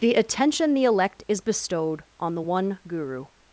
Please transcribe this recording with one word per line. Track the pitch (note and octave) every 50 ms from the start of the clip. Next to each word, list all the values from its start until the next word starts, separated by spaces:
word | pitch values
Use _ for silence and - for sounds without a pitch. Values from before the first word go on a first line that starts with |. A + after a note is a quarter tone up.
The | A3+ A#3 A#3+
attention | - A3+ - - - C4+ D4+ D4+ - E4 D4+ C#4+
the | C4+ C4
elect | B3 A3 F#3+ F#3 G3+ - - -
is | - G#3 F#3
bestowed | - A3+ G3+ - - - F#3 E3 D#3+ D#3+ D#3 D#3 - _ _ -
on | F3 E3+ E3+
the | E3+
one | E3 E3+ F3+ F#3 F#3+ G3 G3 F#3+ _
Guru. | E3+ E3+ E3 D3+ C3+ C3 B2+ B2 - _ _ _ _